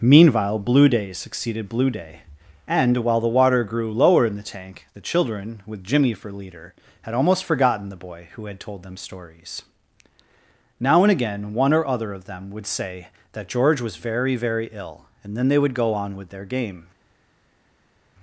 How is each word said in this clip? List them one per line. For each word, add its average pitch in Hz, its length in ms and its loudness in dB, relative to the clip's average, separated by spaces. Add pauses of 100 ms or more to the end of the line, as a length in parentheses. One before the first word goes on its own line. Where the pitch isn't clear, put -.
Meanwhile 113 540 8
blue 123 320 4
day 104 240 0
succeeded 107 560 -8
blue 123 220 0
day, 82 320 -12 (440)
and 131 300 2
while 117 240 2
the 117 60 0
water 127 360 4
grew 113 300 -4
lower 139 320 4
in 104 100 -2
the 101 60 -8
tank, 95 540 -14
the 101 60 -16
children, 113 680 -4
with 104 160 -10
Jimmy 123 320 2
for 104 160 -12
leader, 92 420 -14 (280)
had 113 120 -8
almost 160 300 2
forgotten 120 480 0
the 98 40 -12
boy 87 400 -16
who 107 120 -10
had 98 120 -12
told 101 220 -12
them 92 160 -14
stories. 82 640 -14 (1160)
Now 151 240 4
and 208 80 4
again 104 420 -2
one 131 180 2
or 156 140 2
other 113 280 -4
of 95 120 -12
them 95 240 -12
would 101 160 -10
say 92 440 -8 (240)
that 104 140 -10
George 135 320 2
was 117 160 -6
very, 123 400 -2
very 113 380 -4
ill, 90 280 -12 (220)
and 104 140 -8
then 127 120 2
they 143 100 4
would 143 160 0
go 113 180 0
on 101 240 -4
with 95 120 -12
their 98 160 -12
game. 98 400 -6 (1400)